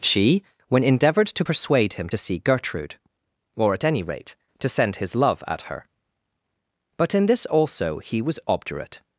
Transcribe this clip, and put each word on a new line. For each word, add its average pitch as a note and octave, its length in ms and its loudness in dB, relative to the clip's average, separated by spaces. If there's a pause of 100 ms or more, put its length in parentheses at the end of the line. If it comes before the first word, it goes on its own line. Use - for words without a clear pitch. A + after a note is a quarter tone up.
She B2+ 420 2 (260)
when B2+ 140 4
endeavoured D3 440 4
to - 180 -4
persuade C#3+ 520 0
him E2+ 160 -8
to - 100 -4
see F2 220 -4
Gertrude, F#2 580 -2 (600)
or G#2+ 180 2
at F#2+ 100 -4
any D3+ 180 0
rate D#2+ 320 -8 (240)
to C3+ 100 -2
send A2 280 0
his G2 180 -6
love A#2+ 320 0
at D#2+ 160 -6
her. - 240 -12 (1080)
But E3+ 180 0
in G3+ 120 4
this A#3 200 2
also C#3+ 520 0
he A2+ 240 -4
was D#3 240 -4
obdurate. D2 540 -4 (180)